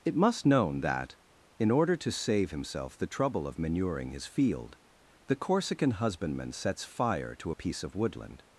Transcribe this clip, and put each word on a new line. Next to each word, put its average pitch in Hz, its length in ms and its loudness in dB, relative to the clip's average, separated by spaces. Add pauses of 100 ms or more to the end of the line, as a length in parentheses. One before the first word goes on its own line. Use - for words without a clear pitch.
It 165 120 0
must 208 320 4
known 101 340 4
that, 65 380 -2 (400)
in 110 120 4
order 160 280 4
to 117 140 -4
save 98 400 0
himself 69 500 -6
the 92 80 -2
trouble 110 400 -2
of 69 100 -6
manuring 82 540 -2
his 69 160 -10
field, 73 500 0 (480)
the 135 100 0
Corsican 185 560 0
husbandman 85 600 -2
sets - 320 -4
fire 78 540 -2
to - 140 -6
a 80 40 -2
piece - 320 -4
of 71 100 -8
woodland. 92 480 -4 (160)